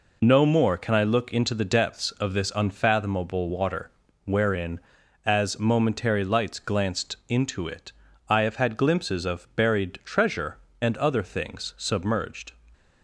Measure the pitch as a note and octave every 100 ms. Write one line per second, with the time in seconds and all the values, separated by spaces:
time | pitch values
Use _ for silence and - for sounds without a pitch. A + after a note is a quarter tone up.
0 | _ _ A2+ C3+ D3 D#3+ A#2 F2 - A2
1 | G#2+ A#2+ A#2+ A#2 A#2 A2 G2 A#2 G#2 -
2 | - - G#2 G2 F#2+ G#2 G#2 - A#2 A2
3 | G2+ F#2+ F2+ F#2+ F2 F2+ F#2+ F2+ - _
4 | _ _ - G2+ G#2 F#2 E2+ E2+ _ _
5 | _ _ G#2+ G#2 G2+ - G#2+ A#2 A2+ G#2+
6 | A#2+ G#2 F#2+ A2+ G2 - - G2+ G2 F2
7 | - - _ B2 C3 - E2 C#2+ - -
8 | - _ - A2 A2 - B2 A2 C#3 F3
9 | - F2+ F2+ F2 - - A2+ G#2+ F#2+ -
10 | - - G#3+ - D2+ - _ _ A#2 A2
11 | D3 B2 F#2 F#2 - - - - - G2+
12 | F#2+ A2 - - - _ - _ _ _